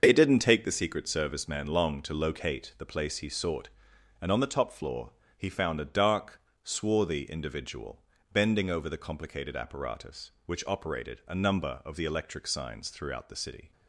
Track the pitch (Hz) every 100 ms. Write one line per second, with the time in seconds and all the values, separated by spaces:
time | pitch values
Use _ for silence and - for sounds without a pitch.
0 | - 127 147 127 - 110 - - 82 78
1 | - 80 76 69 - 73 71 82 82 71
2 | 71 76 80 78 85 67 - - - 82
3 | 76 - 73 - 87 76 - - - -
4 | _ _ 87 107 135 135 123 - 73 60
5 | 58 _ _ _ 95 - 87 78 73 101
6 | 104 104 - - _ _ - - 107 107
7 | 87 76 64 80 76 71 64 62 50 -
8 | _ _ _ 104 107 107 95 85 78 76
9 | - 76 80 - 69 65 58 69 65 57
10 | - - - _ - 87 - 98 82 65
11 | 60 60 - 90 98 98 73 64 - 80
12 | 78 78 - - - 80 62 53 - -
13 | 71 62 - - - 60 - _